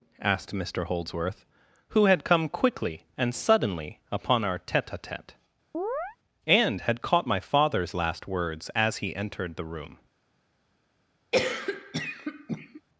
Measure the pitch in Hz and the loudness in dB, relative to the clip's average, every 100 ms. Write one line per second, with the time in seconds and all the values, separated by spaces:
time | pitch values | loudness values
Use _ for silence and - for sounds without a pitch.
0 | _ _ 101 98 - 101 85 - 85 87 | _ _ 0 0 -2 -4 -2 -2 -2 -2
1 | 82 85 85 - _ _ _ _ _ 220 | -2 -2 -4 -4 _ _ _ _ _ 4
2 | 202 180 - 170 160 - 254 - 95 78 | 6 4 4 2 2 2 0 2 -6 -6
3 | _ - 123 - - 220 123 85 78 - | _ -2 -2 0 4 4 4 -2 -6 -12
4 | _ 104 - 120 104 90 - 147 - - | _ -4 2 2 2 -2 0 -2 -2 -12
5 | - - - _ _ _ _ 320 403 539 | -8 -12 -12 _ _ _ _ -6 -4 -6
6 | 740 932 _ _ - 202 208 104 - 117 | -8 -14 _ _ 4 4 4 0 -2 -2
7 | - 175 131 98 - 143 151 110 87 90 | 2 2 2 -2 2 2 4 2 -2 -2
8 | 82 80 - 92 85 80 - 117 110 - | -2 -4 -4 -2 -2 -4 -4 0 0 0
9 | 98 95 101 - 90 82 82 80 69 - | -6 -4 -6 -4 -6 -6 -8 -8 -10 -16
10 | _ _ _ _ _ _ _ _ _ _ | _ _ _ _ _ _ _ _ _ _
11 | _ _ _ 508 508 - - - - - | _ _ _ 2 2 -2 -6 -6 -8 -8
12 | - - 294 - - - - - _ | -6 -8 -8 -10 -8 -8 -8 -20 _